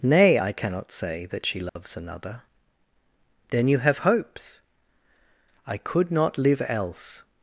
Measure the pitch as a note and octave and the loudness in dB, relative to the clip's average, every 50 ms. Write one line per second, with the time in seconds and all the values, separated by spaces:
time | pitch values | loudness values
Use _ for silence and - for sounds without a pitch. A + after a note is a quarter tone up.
0 | - B2+ D3 F3+ G3+ F#3+ D3+ A2+ F#2+ G2+ G#2 - - G#2 F2+ F#2+ - - - - | 4 4 6 6 8 6 6 4 2 -2 -4 -4 -6 -4 -4 -6 -8 -10 -10 -8
1 | - F2 E2 E2+ F2 F#2 - G2 - - - F#2+ F2+ F2 _ F2 F2+ - - F#2 | -6 -6 -6 -8 -8 -8 -10 -6 -6 -6 -6 -6 -8 -8 _ -12 -16 -12 -12 -12
2 | F2 E2+ E2+ E2+ - F#2 A2 A#2+ _ _ _ _ _ _ _ _ _ _ _ _ | -10 -10 -12 -12 -12 -12 -12 -14 _ _ _ _ _ _ _ _ _ _ _ _
3 | _ _ _ _ _ _ _ _ _ _ - A#2+ A#2+ C3+ C#3+ C3 B2 D3 C3+ - | _ _ _ _ _ _ _ _ _ _ 0 2 4 4 2 4 4 2 0 4
4 | - F3 A#3 A3+ - _ _ - - - - - _ _ _ _ _ _ _ _ | 2 2 2 2 0 _ _ -18 -16 -16 -18 -20 _ _ _ _ _ _ _ _
5 | _ _ _ _ _ _ _ _ _ _ _ _ _ - G#2 G#2 _ - - E3 | _ _ _ _ _ _ _ _ _ _ _ _ _ -10 -10 -8 _ -2 0 0
6 | F3+ F3 E3+ D#3 D#3 D#3+ - - C3 C#3 C#3+ C#3 C3 B2+ A#2+ G#2+ G2 F2 - - | 0 2 2 2 2 0 0 2 4 4 4 2 0 -4 -2 -2 -4 -4 -8 -12
7 | - - - - _ _ _ _ | -14 -14 -14 -16 _ _ _ _